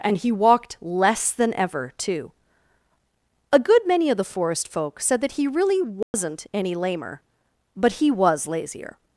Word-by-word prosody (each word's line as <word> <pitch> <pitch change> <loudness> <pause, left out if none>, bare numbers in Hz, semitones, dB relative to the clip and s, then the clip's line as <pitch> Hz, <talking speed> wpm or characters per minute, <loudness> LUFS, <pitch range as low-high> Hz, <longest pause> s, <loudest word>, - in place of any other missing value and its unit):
And 205 -1 +1
he 240 +6 -1
walked 235 +3 +3
less 190 +6 +2
than 230 -2 0
ever, 170 - -4
too. 180 -7 -5 1.2
A 285 - +9
good 445 - +5
many 350 -4 +2
of 250 - +1
the 195 - 0
forest 170 -4 -3
folk 150 -3 -6
said 255 -1 +2
that 275 -1 -2
he 290 -1 -1
really 380 +6 +1
wasn't 195 - -5
any 185 -3 -3
lamer 175 -3 -5 0.6
but 240 - +4
he 300 -1 +1
was 175 - +2
lazier. 160 0 -8
205 Hz, 165 wpm, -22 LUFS, 175-255 Hz, 1.2 s, A